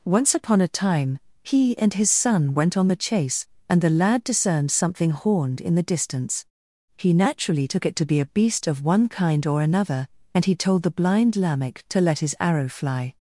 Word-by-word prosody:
Once 210 +10 +4
upon 225 - +2
a 180 - +2
time 155 -7 -1 0.2
he 260 -3 +1
and 215 -2 +1
his 210 +1 +2
son 175 - +3
went 165 +6 +1
on 190 -1 +2
the 185 - +2
chase, 170 - -2 0.2
and 180 -1 +4
the 170 - +3
lad 195 +10 +2
discerned 185 - +1
something 170 -1 +1
horned 150 -6 -2
in 170 - -1
the 175 - +2
distance. 145 -7 -3 0.5
He 180 -2 +1
naturally 185 - +1
took 175 +6 -4
it 165 - -3
to 165 - 0
be 150 -1 +1
a - - -2
beast 215 +10 0
of 145 -3 -3
one 205 +8 +3
kind 160 -7 -1
or 150 0 0
another, 155 -5 -1 0.3
and 180 -2 +2
he 190 -1 +2
told 185 +1 0
the 180 - 0
blind 200 +8 +2
Lamech 145 - -3
to 195 - 0
let 165 -5 +2
his 155 -2 -2
arrow 150 -6 0
fly. 130 -2 -6
175 Hz, 205 wpm, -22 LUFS, 150-200 Hz, 0.5 s, Once